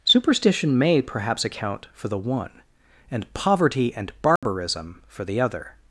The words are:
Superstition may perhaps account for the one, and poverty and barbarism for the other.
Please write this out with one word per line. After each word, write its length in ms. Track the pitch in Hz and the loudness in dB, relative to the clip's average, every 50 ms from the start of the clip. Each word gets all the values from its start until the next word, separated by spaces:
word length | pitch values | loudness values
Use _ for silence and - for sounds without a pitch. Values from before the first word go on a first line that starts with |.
| _ | _
Superstition 760 | - - 254 - 320 277 - - 208 185 - - 151 131 123 | 4 4 4 4 4 0 4 4 2 2 2 0 2 4 4
may 200 | 135 170 170 143 | 4 4 4 4
perhaps 440 | - - - 110 101 117 113 - - | 2 0 -6 -4 -2 -2 -2 -2 -4
account 420 | 110 - - 113 101 101 - - - _ | -6 -6 -6 -6 -6 -6 -8 -12 -20 _
for 140 | - - | -10 -6
the 100 | 107 104 | -6 -4
one, 460 | 98 95 117 131 123 87 - _ - _ _ _ _ _ _ _ _ _ - | -4 -4 -4 -4 -4 -6 -8 _ -20 _ _ _ _ _ _ _ _ _ -8
and 200 | 127 113 98 _ - | -8 -8 -8 _ -10
poverty 580 | - - 196 202 180 175 139 - 135 123 117 - | -4 0 2 2 4 4 2 2 2 0 0 -2
and 180 | 110 101 - - - - | -6 -10 -10 -10 0 2
barbarism 800 | 151 165 - - 110 95 92 90 85 - 85 80 82 87 - _ | 2 2 4 2 -2 -2 -2 -4 -4 -6 -6 -8 -12 -16 -20 _
for 180 | _ - - 98 | _ -12 -10 -6
the 160 | 92 98 117 | -4 0 0
other. 360 | 127 120 98 82 80 - - _ _ _ | 0 -2 -2 -8 -12 -14 -20 _ _ _